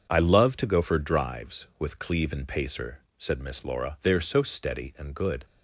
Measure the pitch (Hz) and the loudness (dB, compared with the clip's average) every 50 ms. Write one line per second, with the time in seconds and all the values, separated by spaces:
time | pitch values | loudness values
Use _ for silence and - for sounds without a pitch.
0 | _ - 87 85 85 85 90 104 117 131 131 - - 107 98 85 82 - 85 78 | _ 2 2 4 6 8 8 8 8 6 2 -2 -2 2 2 2 2 2 0 0
1 | 73 - 82 76 67 62 62 58 57 - - - - _ _ _ 76 71 - _ | 0 0 0 0 0 -2 -8 -10 -12 -10 -10 -10 -10 _ _ _ -6 -6 -6 _
2 | - - 87 82 80 71 71 69 67 - - 78 69 64 - - 65 60 64 - | -4 -2 0 0 0 0 -2 -6 -6 -4 -4 -4 -4 -4 -6 -6 -8 -10 -12 -16
3 | _ _ _ _ - - 76 65 65 67 64 - - 71 62 62 64 67 71 - | _ _ _ _ -4 -4 -4 -4 -4 -6 -6 -6 -4 -4 -4 -4 -4 -6 -8 0
4 | - 92 92 87 80 - - 139 139 - - - - 69 62 64 62 65 _ - | 2 2 4 4 2 2 2 2 2 2 -4 -4 -4 -4 -6 -6 -10 -12 _ -12
5 | 73 71 71 - 95 95 69 64 - _ _ _ | -12 -12 -6 -4 -4 -4 -4 -6 -10 _ _ _